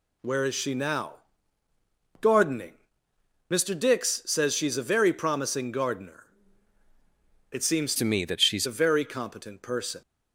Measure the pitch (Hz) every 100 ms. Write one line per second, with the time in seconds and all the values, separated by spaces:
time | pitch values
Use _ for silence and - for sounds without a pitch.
0 | _ _ 117 135 135 127 139 127 143 147
1 | 85 - _ _ _ _ _ _ _ _
2 | _ _ 220 220 170 120 90 _ _ _
3 | _ _ _ _ _ 180 - 175 247 233
4 | - - - 160 147 - 151 127 123 220
5 | 202 156 160 147 131 139 123 131 131 101
6 | 92 - - _ _ _ _ _ _ _
7 | _ _ _ _ _ 131 - 160 143 -
8 | 113 104 87 90 - 101 131 110 160 151
9 | 143 131 113 101 110 98 - 123 - 90
10 | _ _ _